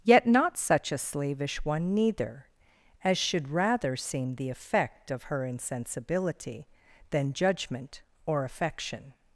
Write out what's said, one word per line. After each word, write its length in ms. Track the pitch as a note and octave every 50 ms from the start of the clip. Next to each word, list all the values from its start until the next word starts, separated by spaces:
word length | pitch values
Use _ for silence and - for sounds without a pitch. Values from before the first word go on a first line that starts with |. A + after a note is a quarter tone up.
| _
Yet 220 | A3+ A#3+ - -
not 320 | A#3 A#3 B3+ D#4 F4 -
such 340 | - - - E3+ D3 - -
a 60 | D3+
slavish 640 | C3 - - - D3 C#3+ C#3+ C#3+ C3+ C#3+ C#3 - - -
one 300 | D3 D3+ D#3 E3+ F3+ G3
neither, 540 | G#3+ A3 A3+ G#3 - A#2 A2+ A2+ C3+ - _ _ _ _ _ _ _ _ _ _ _ -
as 140 | F#3+ F#3+
should 320 | - - - - E3+ C#3+ C3+
rather 460 | D3 E3+ F#3 G#3+ B3 A#3 - C3+ C3
seem 400 | B2+ - - - C#3 B2+ B2+ B2+
the 140 | B2 C3+ C3
effect 640 | B2 - - - - G#3 C#3+ G#2+ - - _ -
of 120 | C3+ B2 -
her 220 | - D3+ C#3 C3
insensibility, 1200 | B2+ B2 A#2+ - - C#3 B2 A#2 - - B2+ A#2 - E3 F#3 F#3 F3 D3+ _ - - A#2+ - D3+ _ - _ _ _ - - - -
than 220 | - D3 C#3 C#3 C3+
judgment 680 | - F#3 F#3+ F#3+ - - - C3 B2 C3 - - - - _ _ _ -
or 180 | - D#3 C#3+ C3+
affection. 720 | B2 - - F3 D#3 - - - - - G#2+ - C#3 - _ _ _ _